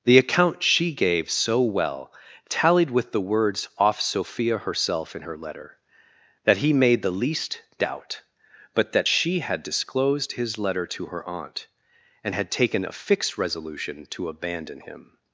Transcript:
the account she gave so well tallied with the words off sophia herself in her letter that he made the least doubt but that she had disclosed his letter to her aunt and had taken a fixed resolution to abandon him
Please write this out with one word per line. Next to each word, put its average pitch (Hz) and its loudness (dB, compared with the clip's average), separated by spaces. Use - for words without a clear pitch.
the 123 8
account 160 4
she - 2
gave 87 0
so 113 0
well 82 -2
tallied 170 4
with 120 0
the 107 0
words 104 0
off 104 2
sophia 113 -2
herself 85 -4
in 82 -10
her 78 -10
letter 76 -12
that 101 4
he 143 2
made 123 6
the 98 0
least 120 -4
doubt 69 -6
but - 0
that 92 4
she 175 0
had 90 -4
disclosed 139 -2
his 117 -6
letter 95 -2
to 85 -10
her 87 -8
aunt 87 -10
and 95 -4
had 95 -4
taken 110 0
a 82 -6
fixed - -2
resolution 78 -6
to 87 -6
abandon 78 -8
him 73 -18